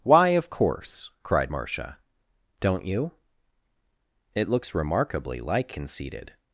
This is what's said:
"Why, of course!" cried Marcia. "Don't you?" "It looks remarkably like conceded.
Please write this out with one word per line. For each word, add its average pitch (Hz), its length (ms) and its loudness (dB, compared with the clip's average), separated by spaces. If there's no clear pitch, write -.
"Why, 165 260 6
of 175 200 2
course!" - 640 0
cried 71 280 2
Marcia. 65 500 -8
"Don't 92 260 0
you?" 117 260 -2
"It 107 140 0
looks 123 260 -2
remarkably 76 680 -2
like 98 340 -4
conceded. - 680 -8